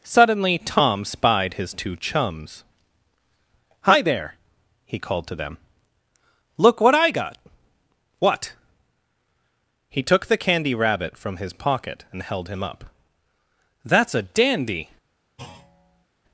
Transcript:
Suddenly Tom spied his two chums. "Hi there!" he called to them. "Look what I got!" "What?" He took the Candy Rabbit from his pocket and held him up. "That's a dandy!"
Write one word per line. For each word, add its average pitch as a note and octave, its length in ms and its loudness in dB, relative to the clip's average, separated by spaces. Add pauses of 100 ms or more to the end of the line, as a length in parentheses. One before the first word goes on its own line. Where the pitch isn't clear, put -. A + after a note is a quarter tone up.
Suddenly G3+ 540 4
Tom G#2 480 2
spied G2 500 0
his F#2 180 -6
two F#2 220 -8
chums. F2 680 -6 (1160)
"Hi C#4+ 200 6
there!" A#2 340 -2 (480)
he - 140 -8
called F2 300 -6
to F#2 80 -10
them. D2+ 240 -8 (1000)
"Look A3 240 4
what B3 140 6
I D#4+ 160 2
got!" - 260 -8 (840)
"What?" - 340 0 (1400)
He C3+ 140 -4
took F#3 240 2
the A3+ 100 2
Candy D#3+ 360 0
Rabbit A2 440 -2
from F#2+ 200 -8
his F2+ 160 -8
pocket - 580 -4
and F#2 120 -10
held F#2 240 -6
him G2 160 -8
up. - 220 -10 (1000)
"That's F#3+ 320 0
a A#2 60 0
dandy!" B2 680 -2 (1400)